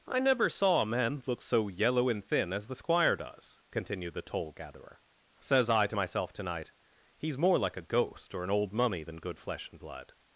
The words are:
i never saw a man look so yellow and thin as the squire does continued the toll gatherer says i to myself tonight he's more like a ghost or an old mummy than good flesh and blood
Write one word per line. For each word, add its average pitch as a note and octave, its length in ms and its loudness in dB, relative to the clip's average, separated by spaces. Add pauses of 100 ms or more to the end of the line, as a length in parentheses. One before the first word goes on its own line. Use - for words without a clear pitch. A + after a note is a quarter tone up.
i B3+ 120 0
never B3+ 300 4
saw F3+ 320 4
a G#2+ 40 4
man A#2+ 420 0
look B2 140 -2
so A2+ 260 2
yellow A#2+ 420 2
and G#2+ 160 -2
thin G#2+ 260 0
as G#2 160 -4
the B2 80 -6
squire E3 400 2
does - 460 -12 (100)
continued F#2 420 -6
the F2+ 80 -4
toll E2+ 300 -4
gatherer D2 500 -14 (380)
says B2+ 300 2
i G#2+ 180 4
to G#2 80 -4
myself G2 400 -2
tonight F2 400 -6 (440)
he's D3+ 200 -6
more E3+ 220 4
like G2 180 0
a F2+ 60 -8
ghost G2 520 -2
or F2+ 100 -4
an F#2+ 60 -4
old G#2 220 2
mummy G#2+ 300 0
than D#2+ 160 -10
good E2+ 220 -6
flesh - 320 -8
and E2+ 80 -20
blood C#2 340 -12 (220)